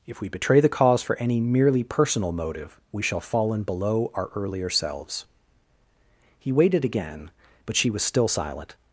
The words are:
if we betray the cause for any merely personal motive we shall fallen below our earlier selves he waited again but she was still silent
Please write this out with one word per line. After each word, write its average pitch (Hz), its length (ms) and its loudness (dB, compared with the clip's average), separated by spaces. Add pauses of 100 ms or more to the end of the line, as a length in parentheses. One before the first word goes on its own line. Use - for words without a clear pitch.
if - 120 -14
we 98 100 -6
betray 131 300 2
the 147 100 4
cause 123 320 4
for - 160 -2
any 120 220 0
merely 127 440 4
personal 107 480 0
motive 80 480 -6 (120)
we 104 120 -6
shall 90 160 -4
fallen 110 440 -2
below 101 520 -2
our 92 200 -4
earlier 95 340 -4
selves - 560 -6 (1120)
he 135 120 -4
waited 165 320 4
again 78 480 -4 (340)
but 113 100 -6
she 123 160 2
was 104 120 -2
still 117 260 2
silent 73 460 -6 (180)